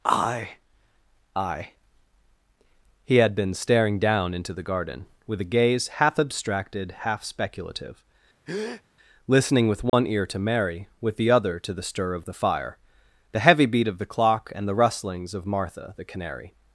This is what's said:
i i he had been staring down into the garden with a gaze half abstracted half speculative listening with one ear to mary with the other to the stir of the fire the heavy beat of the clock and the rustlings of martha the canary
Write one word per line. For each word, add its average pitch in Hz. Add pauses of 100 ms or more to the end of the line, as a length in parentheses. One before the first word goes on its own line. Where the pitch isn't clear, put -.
i 107 (840)
i 90 (1300)
he 127
had 107
been 95
staring 107
down 98
into 90
the 87
garden 85 (220)
with 107
a 92
gaze 120
half 151
abstracted 98
half 110
speculative - (1300)
listening 127
with 104
one 123
ear 101
to 98
mary 98 (120)
with 113
the 113
other 98
to -
the 92
stir 90
of 82
the 92
fire 78 (540)
the -
heavy 147
beat 117
of 92
the 101
clock 110
and 101
the 98
rustlings 95
of 90
martha 98
the 92
canary 78 (180)